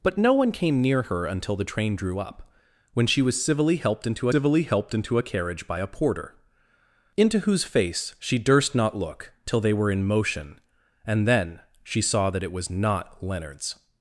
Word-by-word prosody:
But 190 +1 +1
no 235 +5 +6
one 265 -3 +4
came 160 -10 +1
near 130 0 +3
her 90 -4 -3
until 95 +2 -4
the 100 - -3
train 110 0 -2
drew 95 0 -5
up; 100 - -11 0.4
when 120 0 +2
she 120 +4 +4
was 125 -1 +2
civilly 155 +3 +3
helped 110 -5 -2
into 115 +2 -1
civilly 145 +4 +4
helped 105 -4 -1
into 110 +2 0
a - - +4
carriage 90 -7 -5
by 85 - -4
a 95 - -3
porter, 95 - -3 0.8
into 215 0 +5
whose 195 -3 +2
face 85 -2 -1
she 125 - -1
durst 140 +4 +4
not 110 -3 +1
look - - -8
till 115 - 0
they 110 -1 +2
were 105 -1 +1
in 95 0 -1
motion, 100 -8 -1 0.5
and 105 -1 0
then 95 -9 +2 0.2
she 110 - -2
saw 100 -2 +2
that 95 0 -4
it 95 - -5
was 90 -1 -6
not 95 0 -3
Leonards'. 80 -7 -7
110 Hz, 195 wpm, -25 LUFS, 95-135 Hz, 0.8 s, no